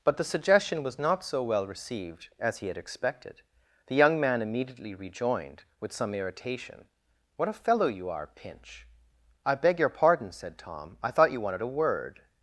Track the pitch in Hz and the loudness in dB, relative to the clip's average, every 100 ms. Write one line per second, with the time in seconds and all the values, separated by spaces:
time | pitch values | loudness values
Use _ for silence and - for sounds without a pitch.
0 | - 143 165 165 196 202 - 165 135 123 | 4 2 -2 0 6 6 6 -4 -4 -2
1 | 147 185 - 139 120 104 98 95 - 113 | 0 0 -2 -4 0 0 0 -8 -8 -8
2 | 85 82 - _ 117 - 98 87 - - | -8 -12 -20 _ -4 -2 -8 -8 -10 -4
3 | 127 135 - - _ _ _ _ _ 131 | -4 -4 -18 -18 _ _ _ _ _ 6
4 | 147 160 135 123 107 117 131 123 107 95 | 6 6 0 0 0 -2 -4 -8 -12 -10
5 | 95 - 120 113 69 73 - _ 107 - | -12 -4 -2 -2 -6 -16 -20 _ -10 -4
6 | 110 101 92 - 127 123 - - - _ | -4 -2 -6 -8 -8 -8 -10 -18 -20 _
7 | _ _ _ - 175 214 - 233 165 95 | _ _ _ -4 -4 -2 2 2 2 0
8 | 90 80 76 - 95 - - - - - | -6 -6 -8 -14 -16 -16 -20 -20 -20 -20
9 | _ _ _ _ 135 139 170 170 143 - | _ _ _ _ -2 4 2 4 2 6
10 | 160 170 101 - 90 - 92 78 76 104 | 6 6 0 -10 -12 -12 -12 -12 -12 -6
11 | 117 143 156 123 101 92 120 139 156 87 | -2 4 4 4 -4 -4 -4 0 0 0
12 | 64 - _ _ | -6 -14 _ _